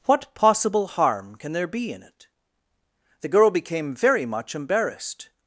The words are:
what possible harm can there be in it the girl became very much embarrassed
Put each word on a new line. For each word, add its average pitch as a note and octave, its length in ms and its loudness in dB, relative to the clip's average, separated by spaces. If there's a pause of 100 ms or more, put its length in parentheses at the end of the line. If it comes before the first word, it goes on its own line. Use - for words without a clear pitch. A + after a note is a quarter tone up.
what C#4+ 280 0
possible G#3 540 2
harm G#2+ 500 0
can D3 180 -10
there F3 140 -4
be A3 240 -8
in F#2+ 120 -12
it - 260 -20 (920)
the E3 60 -8
girl G#3 220 6
became D#3+ 460 -4
very A#3 300 2
much A2+ 280 -6
embarrassed D#3+ 760 -6 (160)